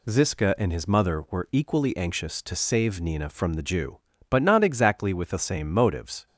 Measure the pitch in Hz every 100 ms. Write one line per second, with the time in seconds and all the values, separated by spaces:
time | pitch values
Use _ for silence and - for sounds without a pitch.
0 | - 113 147 - 98 - 98 85 82 104
1 | 92 78 78 92 - 135 151 156 139 -
2 | 90 - 80 - - 87 - 113 113 92
3 | 82 78 73 - 87 80 71 90 67 -
4 | _ _ _ 131 165 220 208 120 110 -
5 | 101 87 87 92 - 90 76 95 120 67
6 | - - _